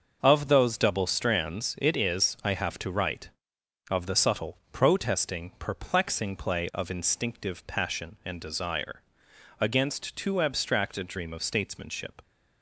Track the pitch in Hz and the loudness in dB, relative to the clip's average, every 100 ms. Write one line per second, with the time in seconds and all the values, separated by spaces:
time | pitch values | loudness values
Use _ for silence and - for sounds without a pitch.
0 | _ _ 135 147 143 139 123 110 110 95 | _ _ 6 6 8 6 6 4 4 4
1 | 92 - 123 101 78 90 - - 147 139 | 0 0 2 2 0 -4 -6 0 0 2
2 | 98 92 - - 104 98 90 - 95 92 | 0 0 -2 0 -2 0 -2 -4 -4 0
3 | 87 - - _ _ _ _ _ - 92 | 0 -2 -12 _ _ _ _ _ -2 -2
4 | 90 92 127 104 80 - _ - 135 190 | 0 2 2 0 -6 -12 _ 2 4 4
5 | - 95 - 87 87 - - 98 - 180 | 0 -2 -2 -6 -8 -8 -8 -6 0 0
6 | 185 - 101 98 - 87 87 - 90 92 | 0 -4 -4 -4 -2 -2 -2 -4 -4 -2
7 | - - 120 - 101 87 - - 90 - | -2 -2 -4 -4 -6 -6 -6 -4 -2 -4
8 | 85 110 92 87 87 78 87 80 - - | -8 -12 -10 -10 -8 -6 -4 -4 -6 -12
9 | _ _ _ - - - 110 131 139 - | _ _ _ -20 -20 -2 0 2 0 -4
10 | - - 196 190 156 131 - 117 98 - | -10 -6 -2 0 0 -2 0 0 0 -4
11 | 92 95 82 82 - 113 95 - - - | -8 -6 -8 -6 -2 -2 -2 -8 -10 -10
12 | - - _ _ _ _ | -10 -14 _ _ _ _